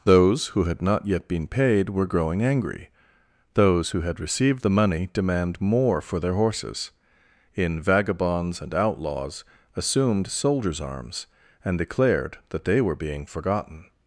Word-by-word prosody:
Those 95 Hz, -, +6 dB
who 100 Hz, -, 0 dB
had 85 Hz, -1 st, -4 dB
not 100 Hz, +4 st, +1 dB
yet 95 Hz, -3 st, -2 dB
been 85 Hz, -4 st, -3 dB
paid 110 Hz, -4 st, +2 dB
were 95 Hz, -1 st, 0 dB
growing 85 Hz, +1 st, 0 dB
angry, 130 Hz, 0 st, -1 dB, 0.6 s
those 90 Hz, -5 st, +4 dB
who 90 Hz, -, -2 dB
had 85 Hz, 0 st, -5 dB
received 130 Hz, -, +1 dB
the 105 Hz, -, +2 dB
money 95 Hz, -3 st, +2 dB
demand 90 Hz, -3 st, -1 dB
more 120 Hz, +5 st, +2 dB
for 90 Hz, -, -5 dB
their 90 Hz, +1 st, -1 dB
horses; 110 Hz, +2 st, -2 dB, 0.6 s
in 85 Hz, -3 st, -2 dB
vagabonds 90 Hz, -2 st, +1 dB
and -, -, -10 dB
outlaws 70 Hz, +1 st, -2 dB, 0.3 s
assumed 115 Hz, -8 st, +1 dB
soldiers' 130 Hz, -, 0 dB
arms 65 Hz, -4 st, -8 dB, 0.4 s
and 95 Hz, -3 st, -1 dB
declared 125 Hz, +10 st, +1 dB
that -, -, -6 dB
they -, -, +3 dB
were -, -, +1 dB
being 75 Hz, -2 st, -7 dB
forgotten. 80 Hz, +4 st, -5 dB
95 Hz, 150 wpm, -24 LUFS, 85-105 Hz, 0.6 s, Those